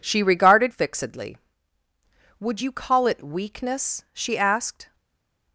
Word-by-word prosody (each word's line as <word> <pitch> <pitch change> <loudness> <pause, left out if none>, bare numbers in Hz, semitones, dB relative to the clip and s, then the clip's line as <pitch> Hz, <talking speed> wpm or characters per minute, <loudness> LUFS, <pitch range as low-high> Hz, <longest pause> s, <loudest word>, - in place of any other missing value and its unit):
She 210 -1 0
regarded 195 +6 +6
fixedly. 235 - -6 1.0
"Would 230 +1 -5
you 265 0 -4
call 255 -1 +1
it 140 - -2
weakness?" 215 - -5
she 230 - -4
asked. 200 +4 -1
220 Hz, 110 wpm, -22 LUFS, 200-250 Hz, 1.0 s, regarded